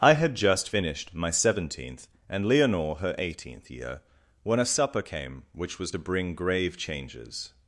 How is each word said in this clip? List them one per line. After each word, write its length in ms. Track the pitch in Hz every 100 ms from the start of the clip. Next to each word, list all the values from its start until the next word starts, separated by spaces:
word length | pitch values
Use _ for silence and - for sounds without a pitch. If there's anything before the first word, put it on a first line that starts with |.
I 100 | 131
had 220 | 156 165
just 340 | 113 101 92 -
finished 460 | 107 85 73 -
my 160 | 82 85
seventeenth 760 | 85 113 101 80 - 64 65 - _ -
and 180 | 98 101
Leonore 500 | 143 139 92 78 76
her 180 | 92 -
eighteenth 500 | 87 78 - 53 -
year 320 | 60 62 65 _ _ _ _
when 160 | 104 120
a 60 |
supper 380 | 123 - 139 113
came 420 | - 80 65 65 -
which 260 | - 87 -
was 120 | 90
to 80 | 87
bring 360 | 78 92 90
grave 420 | 85 90 92 90 -
changes. 760 | - 73 67 62 57 - - _